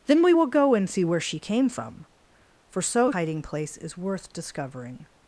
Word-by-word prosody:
"Then 300 +5 +6
we 355 0 +7
will 330 -1 +6
go 280 -1 +4
and 195 -4 +1
see 185 0 -1
where 170 0 0
she 155 0 -4
came 240 +8 +1
from, 245 - -11 0.6
for 185 - -4
so 240 +7 +3
hiding 160 -3 -3
place 150 0 -7
is 160 +2 -13
worth 190 +1 -7
discovering." 130 -7 -11
185 Hz, 195 wpm, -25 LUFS, 155-250 Hz, 0.6 s, we